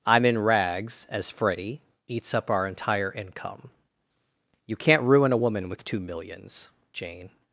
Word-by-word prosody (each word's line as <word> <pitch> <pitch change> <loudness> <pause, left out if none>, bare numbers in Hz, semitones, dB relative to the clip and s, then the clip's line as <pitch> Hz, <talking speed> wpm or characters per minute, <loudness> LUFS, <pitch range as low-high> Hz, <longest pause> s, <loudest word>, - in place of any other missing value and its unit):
I'm 120 +2 +6
in 120 -2 +4
rags, 105 0 0
as - - -2
Freddy 105 - -3 0.2
eats 115 -2 -4
up 115 - -2
our 95 -1 +1
entire 95 +1 -2
income." 100 -4 -12 1.0
"You 110 - -6
can't 155 +3 +5
ruin 135 +1 +6
a 120 - +4
woman 110 -6 -1
with 90 - -11
two 110 - -4
millions, 90 -3 -7 0.2
Jane. 90 +2 -12
110 Hz, 150 wpm, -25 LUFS, 95-120 Hz, 1.0 s, I'm